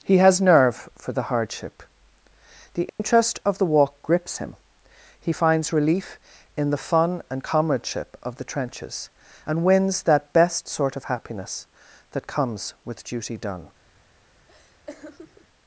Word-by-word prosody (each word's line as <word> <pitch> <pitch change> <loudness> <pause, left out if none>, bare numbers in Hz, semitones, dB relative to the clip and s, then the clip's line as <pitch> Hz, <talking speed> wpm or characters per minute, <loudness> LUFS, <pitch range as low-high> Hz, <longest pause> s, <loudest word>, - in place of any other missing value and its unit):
He 195 - +5
has 190 0 +7
nerve 155 - +6
for - - -7
the - - -2
hardship; - - -4 0.9
the 175 - -1
interest 230 +4 +2
of 200 -1 +1
the 195 - +4
walk 145 -3 +3
grips 175 +3 0
him; - - -9 0.6
he 165 - -2
finds 160 -1 +2
relief 160 +5 0 0.4
in 145 -1 0
the 145 - +1
fun 165 +5 +1
and 130 +1 -6
comradeship 155 -5 -1
of - - -8
the - - -9
trenches - - -7 0.4
and 160 +2 -1
wins 190 0 +4
that 145 -2 +3
best 170 0 +4
sort 140 -1 -2
of 140 - -8
happiness 115 -5 -7 0.4
that - - -6
comes 120 -8 -3
with 120 - -11
duty 115 -1 -6
done. 95 -8 -9
155 Hz, 140 wpm, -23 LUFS, 135-180 Hz, 0.9 s, has